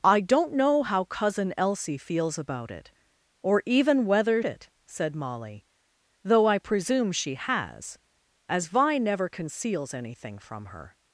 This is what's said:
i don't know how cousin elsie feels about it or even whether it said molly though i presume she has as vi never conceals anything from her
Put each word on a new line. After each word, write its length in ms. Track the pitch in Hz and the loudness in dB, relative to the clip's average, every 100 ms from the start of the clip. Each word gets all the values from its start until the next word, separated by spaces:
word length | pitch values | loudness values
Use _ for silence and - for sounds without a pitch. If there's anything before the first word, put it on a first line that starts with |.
i 160 | 190 208 | 6 4
don't 340 | 185 269 320 | 4 2 4
know 280 | 269 277 294 | 2 4 2
how 220 | 247 190 | 2 -2
cousin 500 | 185 - 208 202 190 - | -2 -2 -2 0 -4 0
elsie 420 | 190 202 - 139 | -2 -2 -6 -8
feels 400 | - 165 165 160 | -4 -2 -2 -4
about 320 | 143 127 117 | -6 -8 -8
it 180 | 92 - _ _ _ _ _ | -14 -16 _ _ _ _ _
or 180 | 190 202 - | 0 2 4
even 400 | 247 285 277 208 | 4 4 2 4
whether 340 | 202 220 226 | 2 4 0
it 240 | 196 - - _ | 0 -6 -18 _
said 280 | _ - 156 | _ -6 -4
molly 520 | 151 135 120 110 104 _ _ _ _ _ _ | -4 -8 -8 -10 -14 _ _ _ _ _ _
though 240 | 190 226 214 | 4 6 6
i 100 | 202 | 2
presume 540 | - 208 175 262 220 | 0 -2 2 2 2
she 240 | 170 147 | -2 -6
has 640 | 131 - 233 92 55 - - _ _ _ _ - | -6 -4 -4 -4 -12 -16 -18 _ _ _ _ -4
as 220 | 180 165 | -4 0
vi 280 | 214 294 294 | 2 2 2
never 300 | 220 196 180 | 0 -2 -4
conceals 680 | - 160 - 233 180 143 | -6 -10 -6 -4 -4 -4
anything 460 | 131 117 120 113 101 | -8 -10 -12 -14 -14
from 280 | - 107 101 | -14 -14 -14
her 280 | 87 76 _ _ | -16 -18 _ _